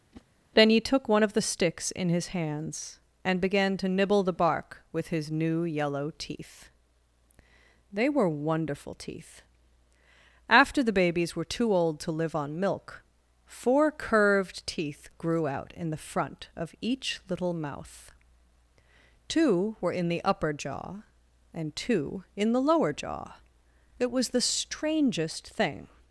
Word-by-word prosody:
Then 220 Hz, -1 st, +10 dB
he 225 Hz, 0 st, +7 dB
took 270 Hz, -1 st, 0 dB
one 215 Hz, 0 st, +6 dB
of 205 Hz, -, 0 dB
the 220 Hz, -2 st, +1 dB
sticks 175 Hz, -3 st, 0 dB
in 185 Hz, -2 st, -3 dB
his 175 Hz, 0 st, 0 dB
hands 155 Hz, -4 st, -6 dB, 0.3 s
and 185 Hz, -1 st, +1 dB
began 195 Hz, 0 st, +2 dB
to 190 Hz, +1 st, -2 dB
nibble 195 Hz, +2 st, +3 dB
the 185 Hz, 0 st, 0 dB
bark 170 Hz, -2 st, -1 dB
with 165 Hz, 0 st, -4 dB
his 155 Hz, -3 st, -4 dB
new 160 Hz, +1 st, 0 dB
yellow 150 Hz, -2 st, -3 dB
teeth. -, -, -11 dB, 1.3 s
They 225 Hz, +8 st, +2 dB
were 265 Hz, -, +3 dB
wonderful 155 Hz, -1 st, -3 dB
teeth. -, -, -14 dB, 1.1 s
After 280 Hz, +1 st, +8 dB
the 225 Hz, -, +2 dB
babies 175 Hz, -3 st, +2 dB
were 165 Hz, -1 st, -4 dB
too 230 Hz, -4 st, 0 dB
old 165 Hz, -4 st, +1 dB
to 170 Hz, -, -4 dB
live 165 Hz, 0 st, -3 dB
on 150 Hz, +2 st, -4 dB
milk, 190 Hz, -4 st, -3 dB, 0.4 s
four 285 Hz, -, +3 dB
curved 200 Hz, -8 st, +2 dB
teeth 150 Hz, -5 st, -6 dB
grew 165 Hz, -2 st, -1 dB
out 135 Hz, 0 st, -6 dB
in 165 Hz, -2 st, -5 dB
the 155 Hz, -, -5 dB
front 170 Hz, -5 st, -6 dB
of 165 Hz, -1 st, -9 dB
each 260 Hz, +4 st, -3 dB
little 180 Hz, 0 st, -2 dB
mouth. 150 Hz, -5 st, -10 dB, 1.2 s
Two 220 Hz, -, +2 dB
were 175 Hz, -2 st, -1 dB
in 175 Hz, -1 st, -1 dB
the 170 Hz, -1 st, -2 dB
upper 180 Hz, -5 st, +1 dB
jaw 145 Hz, +4 st, -9 dB, 0.6 s
and 155 Hz, -2 st, -7 dB
two 200 Hz, -4 st, -2 dB
in 210 Hz, +3 st, +1 dB
the 255 Hz, +1 st, +3 dB
lower 305 Hz, -, +4 dB
jaw. -, -, -9 dB, 0.6 s
It 245 Hz, 0 st, 0 dB
was 255 Hz, -3 st, 0 dB
the 245 Hz, -1 st, +1 dB
strangest 270 Hz, -, 0 dB
thing! -, -, -3 dB
180 Hz, 145 wpm, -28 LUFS, 160-220 Hz, 1.3 s, Then